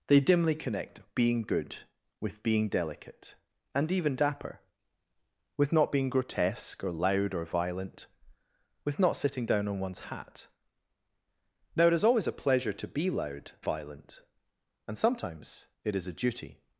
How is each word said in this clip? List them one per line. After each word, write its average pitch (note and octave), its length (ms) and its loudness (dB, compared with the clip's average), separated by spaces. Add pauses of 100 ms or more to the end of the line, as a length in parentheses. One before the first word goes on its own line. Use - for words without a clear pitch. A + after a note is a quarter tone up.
They C#3+ 120 8
dimly E3 360 4
connect - 460 -6 (140)
being A#2+ 280 2
good E2+ 340 -2 (420)
with - 240 -6
being A2 260 2
delicate, - 680 -4 (380)
and D3+ 180 0
even D#3 240 0
dapper; C#3+ 440 -2 (960)
with C#3 160 2
not D#3 200 4
being C3+ 180 0
grotesque A2+ 760 -2
or F2+ 80 -2
loud G2 420 0
or E2+ 100 -2
violent; F2+ 600 -4 (800)
with C#3+ 140 -4
not F#3 180 4
sitting B2+ 300 0
down G#2 220 2
on G2+ 120 -2
one's F#2 200 -4
hat. - 480 -12 (1300)
Now E3+ 100 6
it E3+ 80 6
is E3 100 2
always A3+ 240 4
a A2+ 40 0
pleasure B2+ 400 0
to F#2+ 160 -6
be E3+ 220 -2
loud D2 500 -6
violent, D2 600 -6 (680)
and A2 100 -4
sometimes F#2+ 680 -2 (160)
it G2+ 120 -2
is F2+ 120 -2
a F2 60 -6
duty. G#2+ 460 -4 (200)